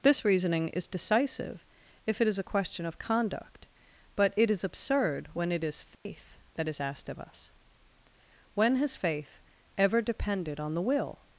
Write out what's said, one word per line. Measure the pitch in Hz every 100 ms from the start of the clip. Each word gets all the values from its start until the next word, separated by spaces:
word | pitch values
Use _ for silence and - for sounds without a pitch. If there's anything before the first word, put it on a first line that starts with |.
This | 269 285
reasoning | 214 190 180 165 160
is | - -
decisive | 180 - 220 277 - - 165 _ - - - -
if | 214
it | 220
is | 196
a |
question | - 196 190 - 170
of | -
conduct, | - 226 220 - - - - _ - - - -
but | 196 202
it | 220
is | 202
absurd | 185 - - 277 196 143 147
when | 170 175
it | 175
is | 156 -
faith | - - 190 160 - - - -
that | 160
is | 147
asked | 139 139 -
of | -
us. | - - - - _ _ _ _ - _ _ - -
When | - 226 254
has | 285 -
faith | 170 151 147 - - - _ -
ever | 196 226
depended | 226 220 208 196 160 147
on | 151
the | 160
will | 202 277 147 - -